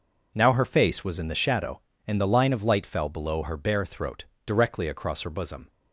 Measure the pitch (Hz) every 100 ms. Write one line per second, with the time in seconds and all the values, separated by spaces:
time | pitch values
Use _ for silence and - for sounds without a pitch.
0 | _ _ _ 110 117 127 127 165 98 -
1 | 95 85 80 76 - 120 65 - _ _
2 | - 104 98 120 135 123 107 104 - 85
3 | 76 78 78 80 76 78 87 104 92 -
4 | 76 - - _ - 107 117 - 80 71
5 | 82 73 85 82 85 71 - _ _